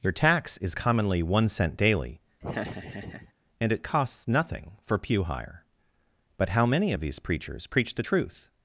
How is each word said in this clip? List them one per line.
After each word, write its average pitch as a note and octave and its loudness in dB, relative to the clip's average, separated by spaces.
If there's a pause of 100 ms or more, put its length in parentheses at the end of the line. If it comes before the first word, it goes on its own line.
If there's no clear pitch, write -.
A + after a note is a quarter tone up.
Your F#2+ 2
tax - 2
is F#2 -2
commonly G#2 2
one G#2 4
cent D#2 0
daily, F#2 2 (1400)
and A2+ 2
it A2 0
costs - -2
nothing A#2 -2 (100)
for - 0
pew G2 0
hire. B1+ -8 (760)
But F#2 2
how A#2 4
many D3+ 2
of E2+ -2
these D2 -4
preachers - -6
preach - -2
the A#2 -4
truth? B2 -2 (140)